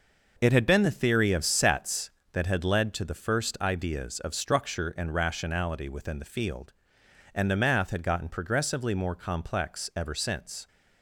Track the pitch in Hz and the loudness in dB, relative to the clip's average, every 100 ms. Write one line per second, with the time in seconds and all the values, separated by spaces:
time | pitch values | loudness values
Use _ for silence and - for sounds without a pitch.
0 | _ _ _ _ 120 127 113 196 196 - | _ _ _ _ 6 6 6 4 4 2
1 | 123 117 104 87 - - 113 69 - - | 2 4 4 2 2 4 4 2 -2 -6
2 | - _ _ 90 87 90 92 104 110 - | -6 _ _ -4 0 0 2 2 0 -4
3 | 85 - - 113 113 - 98 92 85 73 | -6 -6 -2 -2 -2 -2 -2 -2 -2 -4
4 | 60 - 80 - - 139 - - 82 - | -6 -8 -6 -6 0 0 0 -6 -6 -4
5 | 87 85 82 - 85 87 85 80 69 71 | -2 0 0 -2 -4 -2 -2 -4 -6 -8
6 | - 73 71 - 107 62 - _ _ _ | -6 -8 -6 -4 -4 -6 -12 _ _ _
7 | _ - - - 98 95 127 123 92 92 | _ -20 -10 -2 2 4 4 2 0 -2
8 | 87 87 85 - 87 123 143 143 120 95 | 0 -2 -2 -8 -2 -2 0 -2 -2 0
9 | 92 85 - 85 82 104 78 - - - | -2 -4 -4 -4 -2 -4 -4 -6 -8 -6
10 | 76 73 - 90 - - - _ _ _ | -4 -4 -4 -6 -8 -16 -16 _ _ _